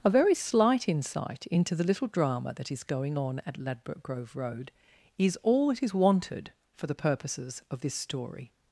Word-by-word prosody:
A 205 - +7
very 285 - +7
slight 240 - +4
insight 145 -5 -3
into 175 +1 +2
the 170 - +1
little 195 +8 +1
drama 145 - -1
that - - -7
is 130 -3 -6
going 145 0 -3
on 130 -1 -3
at - - -9
Ladbroke 130 -2 -7
Grove 125 -3 -8
Road 125 -1 -7 0.5
is 190 -2 +3
all 260 +6 +5
that 265 -1 0
is 220 -6 -1
wanted 190 -1 +3 0.2
for 165 - -7
the 150 - -3
purposes 135 -4 -3
of 135 -3 -8
this 145 0 -4
story. 125 -2 -7
150 Hz, 185 wpm, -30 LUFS, 130-200 Hz, 0.5 s, A